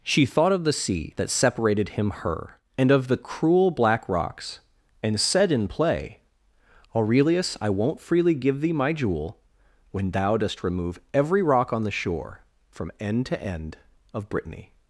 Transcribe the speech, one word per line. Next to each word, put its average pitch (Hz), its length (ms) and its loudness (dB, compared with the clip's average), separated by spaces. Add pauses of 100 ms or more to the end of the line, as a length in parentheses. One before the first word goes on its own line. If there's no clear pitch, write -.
She - 220 4
thought 165 260 2
of 185 120 0
the 151 100 2
sea - 420 -4
that 98 140 -4
separated 107 600 2
him 104 200 -2
her, - 500 -6 (180)
and 131 140 4
of 131 160 4
the 127 100 2
cruel 180 540 2
black 113 380 2
rocks, - 500 -4 (440)
and 107 160 0
said 185 320 2
in 113 160 2
play: 127 540 -2 (760)
"Aurelius, 139 680 2
I 107 100 -2
won't 107 300 -2
freely 170 340 2
give 135 260 -2
thee 165 120 0
my 147 200 0
jewel 95 460 -4 (520)
when 98 200 -2
thou 98 260 0
dost 104 280 -4
remove 90 360 -4 (120)
every 160 300 2
rock 131 300 2
on 110 120 -2
the 101 60 -2
shore 80 500 -6 (300)
from - 280 -12
end 110 280 -2
to - 160 -6
end 80 360 -8 (360)
of 104 140 -8
Brittany." - 440 -8 (160)